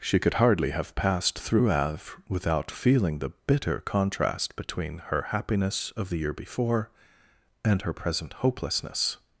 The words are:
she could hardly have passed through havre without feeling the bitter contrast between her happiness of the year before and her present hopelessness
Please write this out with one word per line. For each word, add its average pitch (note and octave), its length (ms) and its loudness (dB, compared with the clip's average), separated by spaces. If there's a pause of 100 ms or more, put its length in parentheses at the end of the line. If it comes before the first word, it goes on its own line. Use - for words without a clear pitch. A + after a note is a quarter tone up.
she - 140 2
could - 160 4
hardly G2 380 4
have D2+ 240 -4
passed F#2 420 0
through A#2 300 2
havre D2+ 600 -2
without E2 440 0
feeling G2+ 480 2
the C#2+ 100 -4
bitter - 500 0
contrast - 760 -2
between D#2+ 420 -6
her D2+ 320 -4
happiness G2+ 640 0
of G2 180 -6
the F2+ 80 -2
year D2+ 160 -2
before A#2 560 -2 (760)
and G#2 200 4
her E2 100 -2
present D#2+ 400 -4
hopelessness - 840 -2 (240)